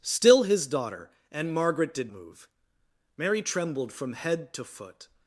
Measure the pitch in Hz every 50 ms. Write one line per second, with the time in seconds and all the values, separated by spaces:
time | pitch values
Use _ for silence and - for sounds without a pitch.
0 | - - - - 214 233 247 269 233 190 208 190 151 131 147 139 123 110 98 85
1 | 85 - _ _ _ _ - 151 160 165 160 165 165 170 160 156 165 - - 139
2 | 123 110 101 95 87 82 78 - - _ _ _ _ _ _ _ _ _ _ _
3 | _ _ _ - 156 190 214 214 - - - 185 175 170 147 135 131 110 - -
4 | 139 127 117 - - 165 170 170 151 - - - 120 - - - 101 92 - _
5 | - _ _ _ _